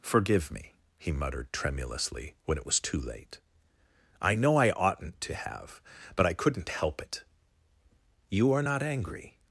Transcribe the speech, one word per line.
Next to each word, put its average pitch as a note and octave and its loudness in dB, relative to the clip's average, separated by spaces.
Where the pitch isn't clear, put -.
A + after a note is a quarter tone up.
"Forgive G2+ 2
me," G1+ -12
he - -4
muttered C2+ -4
tremulously, B1 -6
when D#2 0
it A#1+ -10
was - 0
too - -2
late. A#1 -10
"I G2+ 4
know C#3 6
I A#2+ 6
oughtn't - 0
to - -6
have - -10
but F#2 4
I E2+ 2
couldn't - 0
help - -2
it! - -12
You A2 4
are C#3+ 2
not C#3+ 0
angry? C3+ -6